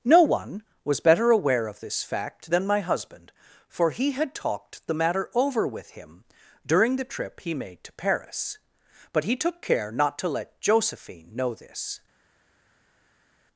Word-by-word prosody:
No 330 +8 +10
one 215 - +1 0.2
was 145 -1 0
better 170 +9 +6
aware 135 - +4
of 105 0 -11
this - - -3
fact 165 - -6
than 180 +3 +3
my 205 0 +3
husband, 185 - -4 0.3
for 170 -1 +1
he 265 - 0
had 280 +1 -2
talked - - -6
the 160 - 0
matter 165 +4 0
over 250 -1 +2
with - - -9
him - - -18 0.4
during 250 +3 +4
the 265 0 -5
trip - - -7
he 165 -3 -4
made 90 - -9
to - - -14
Paris, - - -2 0.5
but 155 - +1
he 235 +6 +2
took 340 +6 -2
care 105 -1 0
not 145 +4 +1
to 180 - -1
let 150 - -6
Josephine 150 - 0
know 125 0 -2
this. - - -7
180 Hz, 165 wpm, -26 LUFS, -, 0.5 s, No